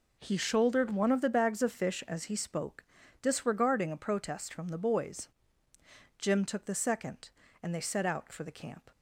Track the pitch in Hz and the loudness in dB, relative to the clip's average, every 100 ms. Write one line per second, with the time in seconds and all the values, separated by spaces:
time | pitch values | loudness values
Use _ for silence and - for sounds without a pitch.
0 | _ _ - 196 - 220 240 254 233 202 | _ _ -4 -2 2 4 4 4 2 2
1 | 220 254 262 240 226 214 247 - 185 - | 4 4 4 4 2 2 -2 0 -2 -2
2 | - 165 - 208 - 160 143 - _ - | -8 -8 -4 -6 -4 -4 -6 -10 _ -20
3 | - _ 262 269 247 208 247 254 165 151 | -20 _ 0 2 0 2 2 4 0 -2
4 | - 143 - 156 - - 175 165 226 208 | -2 -2 -2 -8 -8 -8 -6 -2 2 0
5 | - - - _ _ _ _ _ - - | 0 -10 -14 _ _ _ _ _ -20 -20
6 | - _ 202 196 196 202 - 190 - 220 | -20 _ 2 2 2 -4 -4 -2 0 -2
7 | 143 - - _ - _ 175 170 - 202 | -4 -10 -18 _ -20 _ -6 -4 -2 0
8 | 185 151 - - 156 - - - - _ | 0 -2 -6 0 0 0 -12 -12 -18 _